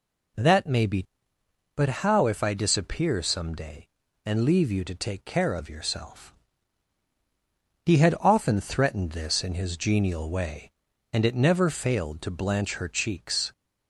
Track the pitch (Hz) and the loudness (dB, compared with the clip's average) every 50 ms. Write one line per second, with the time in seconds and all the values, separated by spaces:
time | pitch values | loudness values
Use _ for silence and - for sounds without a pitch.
0 | _ _ _ _ _ _ _ - 113 156 185 196 - - 127 120 113 98 101 95 | _ _ _ _ _ _ _ 2 4 4 4 4 4 0 2 2 2 2 0 -4
1 | 92 _ _ _ _ _ _ _ _ _ _ _ _ _ _ - 143 131 123 - | -4 _ _ _ _ _ _ _ _ _ _ _ _ _ _ 0 0 0 0 0
2 | - 202 214 208 151 113 104 - - 107 104 101 107 98 - 107 90 - - - | 2 4 4 4 4 2 2 0 -2 -2 0 0 0 0 0 -2 -2 -6 -4 -2
3 | 160 170 123 90 80 - - 92 82 82 80 80 78 76 73 71 - _ _ _ | 0 0 0 -2 -2 -2 -4 -4 -4 -6 -6 -8 -10 -12 -14 -18 -20 _ _ _
4 | _ _ _ _ _ 110 107 110 117 139 175 190 170 117 101 95 90 - 92 - | _ _ _ _ _ -2 0 2 2 4 4 4 2 2 0 -2 -4 -6 -8 -8
5 | - 113 101 95 _ - - 170 185 156 95 80 76 - 82 80 - - - 90 | -6 -8 -8 -8 _ -4 -2 -2 0 0 -2 -6 -8 -10 -14 -8 -6 -6 -6 -6
6 | 82 - - - - - _ _ _ _ _ _ _ _ _ _ _ _ _ _ | -10 -16 -18 -20 -20 -20 _ _ _ _ _ _ _ _ _ _ _ _ _ _
7 | _ _ _ _ _ _ _ _ _ _ _ _ _ _ _ _ _ - 175 139 | _ _ _ _ _ _ _ _ _ _ _ _ _ _ _ _ _ 4 6 6
8 | 156 170 156 - - 185 214 214 - - 110 98 - - - - 135 135 - 104 | 6 6 4 4 4 4 4 4 2 0 0 0 -2 -4 0 0 0 2 2 -2
9 | 92 80 78 82 78 78 - - - 92 85 87 95 90 85 - - 107 104 104 | -4 -4 -4 -6 -4 -4 -4 -4 -4 -4 -4 -4 -4 -4 -6 -4 0 2 2 2
10 | 101 92 87 78 78 80 87 92 90 78 76 78 - - _ _ _ _ _ _ | 2 0 0 -4 -6 -4 -4 -4 -4 -4 -8 -12 -16 -20 _ _ _ _ _ _
11 | _ _ - 113 110 117 123 123 127 160 180 180 185 165 - - - 123 127 104 | _ _ 0 2 2 2 2 4 4 4 4 4 2 0 0 -2 -2 0 0 0
12 | 82 76 78 80 - - 90 85 95 101 101 101 104 - - - 92 85 - - | -2 -4 -8 -8 -8 -8 -6 -4 -2 0 0 0 0 -2 -4 -6 -8 -6 -4 -4
13 | - 110 98 80 _ - - - - - _ _ _ _ _ _ _ | -4 -4 -6 -8 _ -4 -4 -4 -4 -6 _ _ _ _ _ _ _